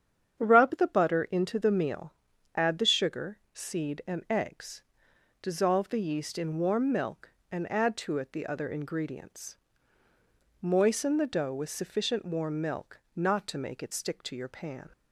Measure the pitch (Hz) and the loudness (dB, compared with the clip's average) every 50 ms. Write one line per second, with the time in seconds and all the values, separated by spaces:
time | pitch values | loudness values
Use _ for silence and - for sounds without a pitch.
0 | _ _ _ _ _ _ _ _ 226 214 226 233 254 262 - - 370 359 - 202 | _ _ _ _ _ _ _ _ 4 8 10 10 10 8 4 0 0 2 4 4
1 | 170 160 170 165 - - - 180 190 - - 214 202 214 208 190 165 139 113 - | 4 4 2 0 0 0 0 0 0 0 -2 2 2 4 4 4 2 0 -2 -6
2 | - 156 _ _ _ _ _ _ _ _ _ 165 165 165 165 170 226 226 - - | -10 -16 _ _ _ _ _ _ _ _ _ 0 0 0 2 2 2 2 2 2
3 | 196 160 - 127 139 185 214 _ _ _ _ - - - - 175 151 147 147 151 | 0 0 -2 -4 -8 -8 -10 _ _ _ _ -14 -12 -6 -4 -2 -2 -2 -4 -6
4 | - - 180 165 - _ 233 202 139 - - _ - - - - _ _ _ _ | -6 -6 -6 -6 -4 _ -2 -2 -2 -4 -8 _ -16 -16 -16 -16 _ _ _ _
5 | _ _ _ _ _ _ _ _ - 190 170 165 196 180 185 190 196 - - 226 | _ _ _ _ _ _ _ _ -8 -8 -2 0 2 4 4 2 0 0 -2 -2
6 | 196 160 151 151 147 - - 175 170 160 156 160 170 180 202 233 254 277 254 185 | -2 -2 -2 -4 -4 -6 -6 -4 -4 -2 0 0 2 2 2 2 2 2 2 0
7 | 131 110 160 _ - - _ _ _ _ - 175 170 - - 214 226 233 220 - | 0 -2 -6 _ -20 -20 _ _ _ _ -6 -6 -4 -2 0 2 2 2 0 -2
8 | - - 156 143 131 _ - 160 - - 147 139 151 - - 147 147 - 165 160 | -4 -2 -2 -2 -2 _ -6 -8 -6 -4 -4 -4 -4 -4 -4 -6 -6 -4 -4 -4
9 | 156 147 135 - - - _ - - - - _ _ _ _ _ _ _ _ _ | -4 -4 -6 -12 -12 -16 _ -16 -16 -16 -16 _ _ _ _ _ _ _ _ _
10 | _ _ _ _ _ _ _ _ _ _ _ _ - 175 180 185 196 220 220 - | _ _ _ _ _ _ _ _ _ _ _ _ 0 2 4 6 6 4 4 2
11 | - 277 294 302 302 254 - 175 147 131 135 135 151 151 - - 185 - - 214 | 0 0 2 2 0 0 0 -2 -2 0 -2 -4 -6 -6 -6 -8 -8 -4 -4 -2
12 | 208 - 240 214 - 180 165 165 160 156 151 151 160 156 135 - - _ - - | -2 0 -4 -4 -4 -4 -4 -2 -2 -2 -2 -2 -2 -2 -4 -6 -8 _ -20 -20
13 | _ _ _ 175 170 185 202 202 - - - 143 131 - - - - - - - | _ _ _ 0 2 2 2 0 -2 -6 -8 -6 -6 -8 -8 -10 -10 -8 -8 -6
14 | - - 165 _ - - 135 123 127 131 - - - 156 131 123 - - - _ | -4 -6 -6 _ -10 -12 -8 -8 -10 -10 -10 -10 -10 -10 -10 -10 -14 -18 -20 _
15 | _ _ | _ _